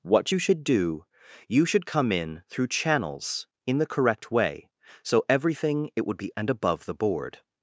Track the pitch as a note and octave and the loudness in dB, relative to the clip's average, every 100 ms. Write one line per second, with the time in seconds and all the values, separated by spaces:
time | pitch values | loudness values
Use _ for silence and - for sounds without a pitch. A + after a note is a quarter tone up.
0 | E2+ G#2 - F#3 - E3+ D3 A#2 F2 D#2 | 4 2 4 -2 2 0 2 2 2 -4
1 | _ _ - - - A#2+ E3 G#3 - D#3 | _ _ -20 -20 0 2 2 0 0 0
2 | B2 F#2 D#2+ D#2 _ - B2+ - D#3+ D3+ | 2 0 -2 -10 _ -4 -2 -2 0 0
3 | E2 C#2+ - - - _ - C3+ D#3 - | -2 -8 -10 -10 -12 _ -2 -2 0 2
4 | B2 A2 - A#2 F#2 D2 _ _ - - | 2 0 -2 0 0 -4 _ _ -20 -18
5 | - A2+ - C3+ E3 D3 D#3 D3 D3+ - | 0 0 4 2 2 -2 -2 -2 -2 -4
6 | G#2 G2 G2 - G#2+ A#2+ F#2 E2 - E2+ | -4 -6 -8 -4 -4 0 0 0 -6 -4
7 | G#2+ D#2+ B1+ - _ _ | -2 -2 -6 -14 _ _